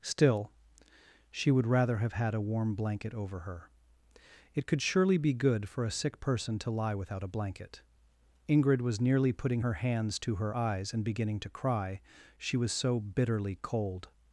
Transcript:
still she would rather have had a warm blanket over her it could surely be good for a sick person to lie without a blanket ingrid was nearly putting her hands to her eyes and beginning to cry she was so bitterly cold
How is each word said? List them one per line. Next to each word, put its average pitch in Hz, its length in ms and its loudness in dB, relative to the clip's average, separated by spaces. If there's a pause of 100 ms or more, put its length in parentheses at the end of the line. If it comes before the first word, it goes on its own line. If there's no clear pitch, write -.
still 113 500 2 (760)
she - 220 0
would 131 160 4
rather 120 300 2
have 110 160 -2
had 110 200 0
a 110 80 -2
warm 110 340 0
blanket 107 380 -4
over 98 260 -8
her 90 300 -12 (840)
it - 140 -4
could 147 140 0
surely 190 360 4
be 151 160 2
good 117 360 2
for 120 160 -4
a 110 60 -2
sick - 280 -4
person 117 400 -2
to 117 120 -4
lie 110 240 -2
without 98 280 -6
a 98 40 -8
blanket 95 540 -8 (680)
ingrid 139 320 6
was 120 180 0
nearly 131 320 4
putting 123 300 -2
her 117 180 0
hands 113 460 -2
to 113 160 -2
her 107 200 -2
eyes 107 380 -2
and 110 120 -2
beginning 107 360 -2
to - 100 -10
cry 101 520 -2 (360)
she - 200 -2
was 120 140 2
so 123 280 0
bitterly 104 640 0
cold 98 460 -2 (240)